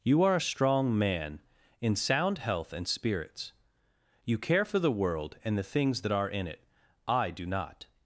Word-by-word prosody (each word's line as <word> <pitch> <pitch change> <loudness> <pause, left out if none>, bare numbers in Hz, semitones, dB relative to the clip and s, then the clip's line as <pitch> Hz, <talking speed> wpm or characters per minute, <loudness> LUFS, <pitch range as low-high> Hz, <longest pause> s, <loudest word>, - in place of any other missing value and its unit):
You 145 +9 +6
are 190 -1 +6
a 175 - +1
strong 135 -5 +2
man, 85 -8 -1 0.4
in 115 -3 +1
sound 140 - +2
health 85 -2 -3
and 90 +1 -7
spirits; 95 -7 -3 0.7
you 115 -2 0
care 170 - +3
for 205 -1 0
the 165 -5 +3
world 85 -8 -2
and 110 -2 -1
the 100 - -1
things 135 +4 0
that 105 - -2
are 100 -1 +1
in 95 -2 -4
it. 75 - -12 0.4
I - - +2
do 90 - -9
not. 95 +2 -5
105 Hz, 185 wpm, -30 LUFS, 95-135 Hz, 0.7 s, You